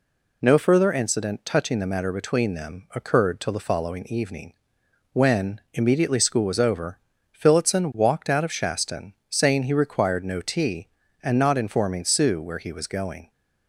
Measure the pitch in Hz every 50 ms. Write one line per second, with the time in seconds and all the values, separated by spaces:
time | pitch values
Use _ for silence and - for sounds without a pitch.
0 | _ _ _ _ _ _ _ _ - 120 139 151 - - 180 185 190 196 - 135
1 | 117 104 - 110 104 107 104 - _ - - 156 - - 127 107 95 92 98 92
2 | 92 95 92 98 - - - 123 120 107 90 76 78 78 82 92 - _ - 123
3 | _ - - 131 104 90 87 - - - 101 104 - - 101 82 82 85 92 92
4 | 98 - 113 117 113 95 104 - - 87 _ _ _ _ _ _ _ _ _ _
5 | _ _ _ 127 135 135 120 101 95 98 101 - _ _ _ - 117 120 131 151
6 | 170 139 135 113 - - - 120 107 95 90 104 120 117 104 85 85 87 92 _
7 | _ _ _ _ _ _ _ _ - 156 156 170 165 - - 185 180 156 120 107
8 | 107 117 147 - - - 143 143 160 160 - - - 87 80 - - - - 76
9 | 87 101 - _ _ _ - - - 139 139 135 131 131 143 143 147 _ - -
10 | 104 95 90 90 92 92 92 90 85 - - 170 160 117 90 82 - _ _ _
11 | _ _ _ _ - 139 123 123 139 143 139 135 113 104 - 120 104 95 92 90
12 | 87 - - - 156 131 95 82 78 87 85 - - 87 78 80 78 - - 98
13 | 98 90 76 80 82 _ _ _ _ _ _ _ _